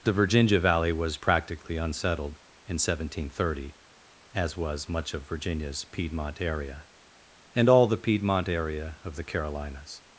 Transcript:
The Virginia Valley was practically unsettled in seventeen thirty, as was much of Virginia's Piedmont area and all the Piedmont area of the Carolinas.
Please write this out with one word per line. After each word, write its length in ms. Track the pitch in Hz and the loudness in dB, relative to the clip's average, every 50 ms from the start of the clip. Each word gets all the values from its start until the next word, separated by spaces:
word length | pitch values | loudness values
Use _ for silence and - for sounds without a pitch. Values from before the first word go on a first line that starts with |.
| - | 2
The 100 | 117 95 | 2 4
Virginia 460 | 98 104 95 113 120 117 107 101 90 | 4 4 6 6 6 6 6 6 6
Valley 320 | 82 90 85 85 82 85 | 6 4 4 4 2 2
was 260 | 82 80 82 80 76 | 0 0 -2 -2 -4
practically 600 | - - - 87 82 - - 85 80 - - 85 | -2 2 2 2 2 2 -4 -12 -12 -8 -6 -4
unsettled 600 | 80 82 82 76 - - 92 82 73 73 73 73 - - - - - - | -2 -2 -2 -4 -2 -2 -2 -2 -2 -4 -8 -10 -12 -20 -20 -20 -20 -8
in 120 | - 90 | -6 -4
seventeen 520 | 82 - - 85 73 82 76 - - 73 69 | -2 0 -2 -2 -2 -4 -6 -6 -6 -8 -6
thirty, 460 | - - 92 82 76 71 67 69 - - _ _ - - - - - - - - - | -2 -2 -2 -2 -2 -4 -8 -12 -14 -18 _ _ -20 -20 -20 -20 -20 -20 -20 -8 -4
as 220 | 101 87 80 - | -2 -2 -2 -4
was 320 | 87 82 76 76 73 - | -4 -4 -4 -4 -6 -6
much 260 | - 85 82 78 - - | -4 -4 -4 -4 -4 -8
of 140 | 73 69 | -10 -8
Virginia's 560 | - 101 80 - 92 82 78 76 71 71 - - | -8 -10 -6 -4 -4 -4 -4 -4 -6 -8 -10 -12
Piedmont 560 | - - - 85 78 80 80 76 73 73 - | -10 -8 -6 -6 -4 -4 -6 -6 -6 -6 -4
area 460 | 90 82 80 76 71 67 67 73 - - - - - - - - - - - - - - - | -4 -4 -2 -4 -6 -8 -10 -14 -18 -20 -20 -20 -20 -20 -20 -20 -20 -20 -20 -20 -20 -4 0
and 140 | 123 117 | 2 6
all 200 | 123 127 127 123 | 8 8 8 8
the 100 | 107 110 | 6 2
Piedmont 500 | 95 - 117 107 104 101 98 98 92 87 | 0 2 0 0 2 2 2 2 2 0
area 520 | 92 87 82 80 78 76 76 78 80 80 - - | 0 -2 -2 -2 -2 -4 -6 -6 -8 -10 -10 -12
of 140 | 85 73 | -12 -10
the 80 | 76 80 | -10 -10
Carolinas. 760 | - - 87 78 76 73 73 73 73 69 67 71 - - - - - - | -4 -4 -4 -4 -4 -6 -6 -8 -8 -10 -12 -14 -16 -18 -20 -20 -20 -20